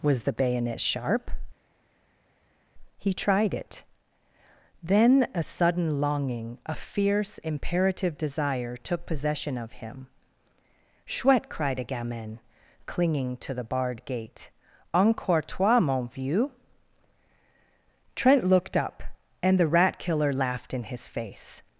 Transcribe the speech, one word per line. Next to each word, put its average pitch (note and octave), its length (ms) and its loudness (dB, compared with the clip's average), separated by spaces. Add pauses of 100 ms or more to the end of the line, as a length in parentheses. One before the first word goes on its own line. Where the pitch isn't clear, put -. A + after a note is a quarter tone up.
Was C#3 200 2
the C3+ 100 0
bayonet A#2+ 480 0
sharp? C3 480 -2 (1700)
He G3 120 0
tried G3 440 0
it. - 280 -12 (1000)
Then A#3 500 6
a E3+ 80 0
sudden E3 580 0
longing, B2+ 680 -2
a D3+ 80 -4
fierce, G3+ 640 -2
imperative F3 760 0
desire C3+ 640 -2
took - 300 -4
possession D3 500 -2
of A#2 240 -8
him. B2 240 -10 (1000)
"Chouette!" - 420 2
cried C3+ 300 -2
a B2+ 40 -6
gamin, A#2 540 -6 (480)
clinging C#3+ 520 0
to - 180 -6
the A#2+ 80 -4
barred B2+ 420 -4
gate, A#2 460 -8 (420)
"encore F#3 480 2
toi A3+ 380 2
mon C3 280 0
vieux?" D3+ 440 -2 (1600)
Trent C4+ 280 4
looked F#3 340 2
up, - 240 -4 (400)
and F#3 180 4
the E3 80 4
rat E3+ 300 2
killer D3+ 340 0
laughed C3 440 -2
in A#2+ 80 -4
his - 240 -10
face. - 560 -10 (160)